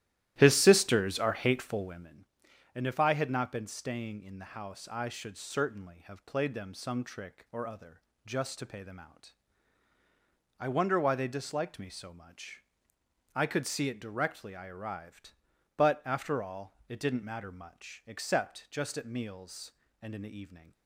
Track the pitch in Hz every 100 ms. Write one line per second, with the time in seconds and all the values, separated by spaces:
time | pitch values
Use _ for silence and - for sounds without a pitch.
0 | _ _ _ - 143 139 - 190 - 113
1 | 98 95 113 - 123 127 - 107 92 87
2 | 85 104 - _ _ - _ 127 127 127
3 | 151 151 143 131 123 120 107 - - 120
4 | 113 107 95 95 92 113 101 95 - 113
5 | 120 - 110 98 - - 143 104 92 85
6 | - 98 - 139 147 117 98 92 - 123
7 | 123 - 95 - - 117 117 107 87 80
8 | _ _ 107 127 135 - - 101 95 92
9 | 78 76 - _ _ _ _ _ _ _
10 | _ _ _ _ _ _ 127 135 190 185
11 | 139 131 131 135 - 147 165 - 92 -
12 | 95 85 85 87 - - _ _ _ _
13 | _ _ _ 131 - 170 135 - 139 107
14 | 110 110 156 - 104 95 95 90 107 90
15 | 85 - - _ _ _ _ - 147 147
16 | 131 135 - 139 95 95 101 _ _ 120
17 | 143 127 107 113 101 90 85 - - -
18 | - 107 - 160 - - - - 143 -
19 | 117 120 110 92 92 - - _ _ _
20 | 110 107 104 104 92 87 80 _